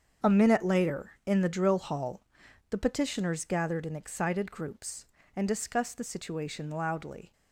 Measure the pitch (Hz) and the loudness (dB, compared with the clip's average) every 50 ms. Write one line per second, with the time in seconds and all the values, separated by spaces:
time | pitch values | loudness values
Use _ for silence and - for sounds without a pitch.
0 | _ _ _ _ - 208 196 202 220 226 226 - 180 180 190 185 180 165 143 - | _ _ _ _ 4 6 8 8 8 8 6 6 4 2 4 4 4 2 0 -4
1 | - - - _ _ - 202 196 185 175 170 185 185 196 190 185 - - 160 143 | -8 -14 -20 _ _ 0 2 2 2 2 2 2 4 4 4 2 0 -4 -6 -4
2 | 135 123 - - _ _ _ _ - - - _ _ _ - 202 - 247 - - | -4 -6 -8 -10 _ _ _ _ -20 -20 -20 _ _ _ -6 -2 -2 -2 0 0
3 | 294 262 - - 190 175 165 156 - - 185 170 165 165 170 165 156 160 156 151 | -2 -2 -2 -4 -2 -2 -2 -4 -4 -2 -2 -2 0 -2 -4 -4 -4 -6 -10 -10
4 | - - - - 175 170 180 196 202 190 - - 170 143 - _ - - - - | -10 -12 -6 -4 -2 0 0 -2 -4 -6 -8 -8 -8 -8 -8 _ -12 -12 -12 -12
5 | - _ _ _ _ _ _ - 202 196 220 - - - - 240 240 - - - | -18 _ _ _ _ _ _ -4 -2 -2 -2 -2 -4 -2 -2 -2 -2 -2 -8 -10
6 | 240 - - 160 - - 165 160 151 147 - - 151 151 151 160 165 160 165 160 | -10 -8 -8 -10 -8 -6 -6 -6 -6 -6 -8 -8 -8 -6 -4 -2 -2 -2 -2 -4
7 | 151 143 135 - - - _ _ _ _ | -6 -10 -12 -14 -16 -20 _ _ _ _